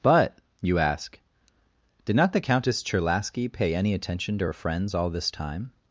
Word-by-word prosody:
But, - - +6 0.2
you 90 -1 +2
ask, 75 -2 -1 0.9
did 105 - 0
not 175 +8 +5
the 205 - +3
Countess 125 -4 +2
Czerlaski 100 +7 -1
pay 85 -7 0
any 100 +3 +1
attention 90 +3 -3
to 95 - 0
her 80 -3 -1
friends 85 +6 -3
all 85 0 0
this 85 0 -1
time? 80 - -8
95 Hz, 175 wpm, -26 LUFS, 85-115 Hz, 0.9 s, But